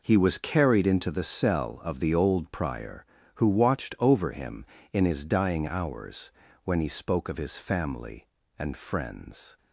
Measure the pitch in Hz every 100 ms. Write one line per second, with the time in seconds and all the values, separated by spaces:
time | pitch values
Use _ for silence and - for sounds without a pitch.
0 | - 107 92 - - 156 139 110 95 95
1 | 90 82 87 - 120 82 58 58 85 67
2 | 80 82 98 92 80 - 80 58 55 -
3 | _ _ _ - 110 101 120 135 - -
4 | 123 127 82 67 62 55 - - - 101
5 | 90 73 76 95 95 82 76 90 82 58
6 | 50 - - _ - _ - 87 76 -
7 | - 90 - 80 71 - - 92 76 60
8 | 57 53 _ _ _ _ 76 69 - 87
9 | 62 50 50 - - - _